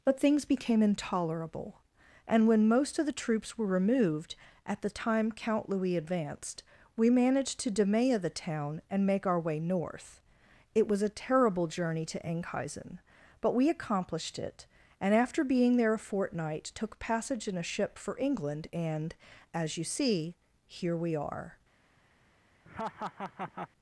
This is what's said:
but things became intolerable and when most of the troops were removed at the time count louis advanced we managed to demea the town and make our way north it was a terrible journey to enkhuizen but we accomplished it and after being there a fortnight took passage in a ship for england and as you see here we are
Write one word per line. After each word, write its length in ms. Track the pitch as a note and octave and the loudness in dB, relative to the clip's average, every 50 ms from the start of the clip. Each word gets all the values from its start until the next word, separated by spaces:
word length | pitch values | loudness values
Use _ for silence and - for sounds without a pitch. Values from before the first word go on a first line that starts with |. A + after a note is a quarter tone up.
| _ | _
but 140 | C4 C4 - | 0 2 4
things 260 | - C#4+ D4 C#4+ - | 4 4 4 4 2
became 360 | - C#4 C4 - - A#3 A3 | 0 0 0 2 2 4 6
intolerable 1000 | G#3+ G#3 G3+ - - - - F3+ F3 D#3+ D#3+ E3 E3 D#3+ - - - G#3+ - _ _ _ _ _ _ _ _ - _ | 6 4 2 0 -2 -4 -2 -2 0 -2 -2 -4 -6 -8 -8 -10 -12 -12 -14 _ _ _ _ _ _ _ _ -20 _
and 200 | - A3 A3+ A3 | 2 4 6 6
when 200 | A3+ A3+ G#3+ G#3+ | 6 6 6 6
most 300 | A3 A3+ B3+ D4 - - | 6 6 4 2 0 -2
of 80 | - D#4 | -2 -2
the 60 | D4 | -2
troops 440 | - - - - A3+ A3 - - - | -2 -4 -2 -2 -2 -2 -2 -8 -8
were 120 | - A3 | -6 -2
removed 680 | F#3+ F#3 F#3 F#3 G#3 B3+ C#4 A3+ E3+ D3+ D3+ E3+ - - _ - - _ _ _ | 0 0 2 2 2 4 4 4 2 2 -2 -6 -10 -16 _ -18 -20 _ _ _
at 160 | - G3+ - | -8 -6 -4
the 80 | - G#3 | -4 -6
time 420 | - - - A#3 A3 A3 A3 A3+ | -6 -4 -2 0 0 2 0 -2
count 380 | A3 - - A#3 G#3+ A3 - - | -4 -4 -4 -2 -2 -2 -2 -2
louis 260 | G3 F#3+ F#3 F#3 F3 | -2 -2 0 0 0
advanced 680 | E3+ D#3 D#3+ F3+ F3 D3+ C#3+ - - - - - - _ _ - _ - _ _ | -2 -2 -2 -4 -4 -4 -6 -10 -10 -12 -12 -12 -14 _ _ -20 _ -20 _ _
we 140 | - A3+ A#3+ | 2 4 6
managed 480 | B3 B3+ B3 B3+ C4 C4+ C4+ - - - | 6 6 4 4 4 2 0 -2 -6 -4
to 120 | - B3+ | -4 -2
demea 480 | G3 A3 G#3 G3 G#3 A3+ B3 C4+ B3+ G#3 | 2 2 2 2 2 2 2 2 2 0
the 120 | F3 D#3 | -2 -4
town 500 | - - - F#3 D#3 D3+ D3 D3 D3+ E3 _ _ | -6 -6 -6 -6 -4 -4 -4 -6 -6 -8 _ _
and 160 | G3 G3 G3 | 0 0 2
make 220 | G3 G3 G3 - | 2 2 2 2
our 120 | G3 F3+ E3+ | 0 0 0
way 200 | D#3+ E3 D3+ D3+ | 0 -2 -2 -2
north 600 | E3 E3+ F#3 F3+ D3+ - - - - - - - _ _ _ _ _ _ _ _ _ _ _ | -2 0 -2 -2 -2 -6 -10 -14 -18 -20 -20 -20 _ _ _ _ _ _ _ _ _ _ _
it 140 | A3 G#3 | 2 2
was 160 | - G#3 G3 G#3 | 4 2 0 0
a 60 | G#3 | -2
terrible 580 | - - - - C4 C4 B3+ A3+ F3 F3+ F3 | -4 -8 -2 2 4 6 6 4 4 2 -2
journey 380 | D#3+ - F3+ F3 E3 D#3+ D#3+ D#3+ | -2 -2 -4 -2 -2 -2 -4 -4
to 180 | - - - - | -6 -8 -8 -6
enkhuizen 760 | - E3 E3 F3 - - D3 B2 C#3+ - - - - F3+ - _ _ _ _ - _ _ _ | -4 -4 -4 -4 -6 -6 -6 -6 -6 -10 -12 -14 -14 -16 -18 _ _ _ _ -20 _ _ _
but 120 | - A3 F3 | 0 2 4
we 160 | B3 C4 D#4 | 4 4 4
accomplished 720 | E4 - - - G#3+ F#3 F3+ - - E3 - - - - | 2 0 -2 -2 -2 -2 -2 -4 -6 -6 -6 -8 -8 -8
it 260 | - - - - - _ _ _ _ _ _ _ | -8 -8 -10 -14 -20 _ _ _ _ _ _ _
and 140 | F#3 G3 G#3 | 2 4 4
after 300 | A3+ B3 B3+ - - D#4 | 4 4 2 0 -2 2
being 340 | C4 C4+ B3 B3 B3 B3 | 2 4 4 6 6 6
there 160 | A#3+ A#3 A3 A3 | 4 4 4 2
a 60 | G#3+ | 0
fortnight 720 | - - - F#3+ G3 - - E3 D#3+ D#3 D#3 - - - _ | -2 -4 -2 -2 -2 -2 -4 -6 -4 -4 -6 -6 -8 -12 _
took 240 | - A3 G#3 - | -8 -8 -8 -8
passage 500 | _ - - A3+ A3+ A3 - C#4 A3 - | _ -4 -2 -2 -2 -2 -4 -6 -4 -4
in 80 | G#3+ F#3 | -6 -6
a 80 | F3 E3+ | -4 -6
ship 360 | - - - G3 - - - | -4 -2 -2 -2 -2 -2 -8
for 180 | - - - | -8 -8 -6
england 520 | - C4 C#4 C#4+ G3+ D3 C#3+ D3 D3+ D#3+ - - | -2 -2 -2 -2 -2 -4 -6 -6 -6 -10 -8 -6
and 400 | E3+ E3 D#3+ D#3 D#3 D#3 E3 - _ - - - - - _ - | -4 -4 -4 -4 -4 -6 -6 -8 _ -20 -20 -20 -20 -20 _ -6
as 240 | E3+ E3 D3+ - | -4 -4 -4 -4
you 60 | E3+ E3 | -6 -6
see 520 | - - - D4 B3+ G#3+ E3 D#3 E3+ F3 _ _ _ _ _ _ | -6 -2 0 2 2 2 0 -2 -6 -10 _ _ _ _ _ _
here 320 | _ - - - E3+ E3+ | _ -12 -6 -4 -4 -2
we 180 | E3 E3+ E3+ D#3+ | -2 -2 -2 -2
are 440 | D3 - - - - - E3+ - _ _ _ _ _ _ _ _ _ _ _ _ _ _ _ _ _ _ _ _ _ _ - - - A3 - - - G#3+ F#3 - - G3+ F3 _ - F#3+ - _ - F3+ - _ _ | -2 -4 -6 -8 -10 -12 -14 -18 _ _ _ _ _ _ _ _ _ _ _ _ _ _ _ _ _ _ _ _ _ _ -16 -10 -6 -6 -6 -6 -6 -10 -10 -8 -10 -12 -12 _ -10 -10 -10 _ -12 -12 -12 _ _